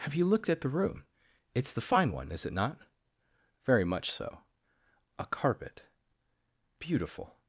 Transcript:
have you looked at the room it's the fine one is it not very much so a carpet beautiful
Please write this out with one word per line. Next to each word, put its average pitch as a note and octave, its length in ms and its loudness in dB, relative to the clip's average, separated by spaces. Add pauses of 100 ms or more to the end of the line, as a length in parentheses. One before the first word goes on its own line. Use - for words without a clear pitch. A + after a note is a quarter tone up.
have C#3+ 140 -6
you F3 100 4
looked G#3 240 4
at E3 120 2
the C#3 60 -2
room C#3+ 360 -2 (500)
it's - 200 0
the - 60 -4
fine F3+ 320 4
one C2+ 200 -8
is E2+ 120 -4
it - 100 -4
not G#2 260 0 (840)
very A#2+ 200 6
much F2+ 260 0
so - 360 -8 (720)
a - 80 -6
carpet - 580 -4 (960)
beautiful B2 560 -4 (120)